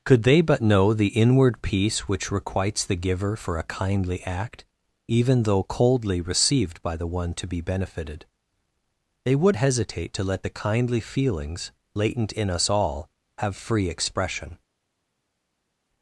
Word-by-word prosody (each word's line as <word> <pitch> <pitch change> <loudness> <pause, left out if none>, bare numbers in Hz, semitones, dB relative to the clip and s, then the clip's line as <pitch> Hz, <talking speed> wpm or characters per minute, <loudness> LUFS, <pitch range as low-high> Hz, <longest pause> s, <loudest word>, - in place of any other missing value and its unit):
Could 130 -5 +6
they 140 +8 +8
but 150 -6 +2
know 105 -1 +5
the 105 -2 +2
inward 125 +3 +4
peace 100 +2 -1
which 95 -2 -3
requites 100 +1 -2
the 100 - -1
giver 95 +3 -2
for 90 -5 -6
a 80 - -5
kindly 95 -1 -3
act, 95 +5 -7 0.4
even 120 +1 +3
though 100 -3 +2
coldly 115 -4 +1
received 90 - +2
by 85 -1 -5
the 85 +1 -6
one 85 0 -5
to - - -6
be 90 -2 -6
benefited, 90 -4 -7 1.0
they 130 +2 +3
would 195 +8 +4
hesitate 115 -10 -1
to 100 - -3
let 95 -1 -4
the - - -4
kindly 120 +2 -1
feelings, 90 - -4 0.2
latent 110 +1 -2
in 110 -2 -3
us 85 +2 +1
all, 100 -4 -1 0.3
have 105 -2 -3
free 105 -5 -2
expression. 80 - -4
100 Hz, 150 wpm, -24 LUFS, 90-115 Hz, 1.0 s, they